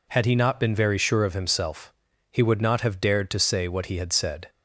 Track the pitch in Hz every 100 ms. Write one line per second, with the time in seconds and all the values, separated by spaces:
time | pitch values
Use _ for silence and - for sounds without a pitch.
0 | _ 127 117 120 123 - 113 107 107 98
1 | - 113 101 95 90 - 82 - - _
2 | _ _ _ - 113 107 110 117 120 95
3 | 104 101 98 104 - 98 90 92 90 90
4 | 87 - 87 76 - _